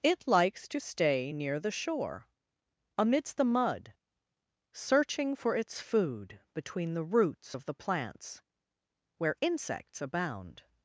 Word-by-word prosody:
It 335 +5 +4
likes 185 -5 +4
to 295 - -2
stay 145 - +1
near 145 -1 -3
the 215 +6 -2
shore, 325 +8 -4 0.7
amidst 255 +8 +2
the 280 - +4
mud, 245 -1 +1 0.8
searching 280 0 +2
for 240 -4 0
its 225 -1 -3
food 120 - -1 0.2
between 165 +2 -4
the 165 - -2
roots 175 - +2
of 135 0 -9
the 150 - -6
plants, 155 - -5 0.7
where 155 -2 0
insects 320 - -3
abound. 135 - -5
180 Hz, 125 wpm, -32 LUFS, -, 0.8 s, It